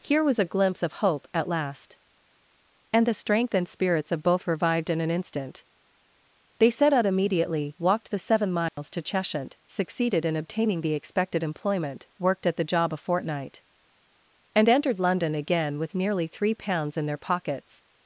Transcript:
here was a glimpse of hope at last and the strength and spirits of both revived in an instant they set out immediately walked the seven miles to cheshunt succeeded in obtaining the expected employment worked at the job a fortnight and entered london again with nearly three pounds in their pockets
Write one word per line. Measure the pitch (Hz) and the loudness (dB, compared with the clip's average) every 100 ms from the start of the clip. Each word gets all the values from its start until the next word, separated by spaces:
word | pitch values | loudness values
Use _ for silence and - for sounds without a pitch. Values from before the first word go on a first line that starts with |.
here | - 294 | 0 2
was | 302 233 | 2 2
a | 185 | 0
glimpse | 190 196 190 | 2 0 0
of | 165 | -4
hope | - 202 147 - | 0 0 0 -2
at | 170 160 | -4 -2
last | 170 143 135 - - _ _ _ _ _ _ _ _ _ | -2 -4 -8 -12 -14 _ _ _ _ _ _ _ _ _
and | 226 | 2
the | 226 | 2
strength | 220 - 214 247 | 0 0 0 2
and | 190 175 | 0 -2
spirits | - 185 165 - | -2 2 2 0
of | 160 | -2
both | 175 180 - | 2 0 0
revived | 160 170 165 165 | 0 0 0 0
in | 165 | -2
an | 160 | 0
instant | 170 180 143 135 - _ _ _ _ _ _ _ _ _ _ | -2 -2 -6 -8 -12 _ _ _ _ _ _ _ _ _ _
they | 233 | 4
set | - 294 | 6 4
out | 269 | 4
immediately | 208 190 190 180 - 160 147 - | 2 2 2 0 0 -2 -4 -2
walked | 175 220 - | 0 0 -2
the | 202 | -6
seven | - 220 196 | 0 0 2
miles | 175 165 - - | 0 -2 -4 -8
to | - | -6
cheshunt | - 196 185 151 131 - - | -4 -4 -2 -4 -6 -14 -8
succeeded | - 185 - 240 190 | -4 -4 -2 0 2
in | 160 | 0
obtaining | 156 160 - 226 175 | -2 -4 -2 0 0
the | 156 | -2
expected | 151 - - 185 165 | -2 -2 -2 0 -2
employment | 156 156 202 196 147 135 - _ | -2 -4 -4 -2 -4 -8 -18 _
worked | 185 190 180 | 0 2 -2
at | - | -2
the | |
job | - 175 165 | 0 0 0
a | 156 | -2
fortnight | - 175 160 147 135 - _ _ _ _ _ _ _ _ _ | -2 -2 -2 -6 -8 -16 _ _ _ _ _ _ _ _ _
and | 214 220 | 4 6
entered | 262 285 185 | 6 4 0
london | 180 185 160 | 2 2 0
again | 151 147 170 151 147 | -2 0 0 0 -4
with | 156 | -4
nearly | 185 190 196 | -2 0 0
three | 165 - 208 | -2 -2 -2
pounds | 220 - 175 147 156 | 0 -2 -2 -2 -2
in | |
their | 147 | -4
pockets | 147 - 175 - 135 - - _ _ | -4 -2 -2 -2 -6 -8 -14 _ _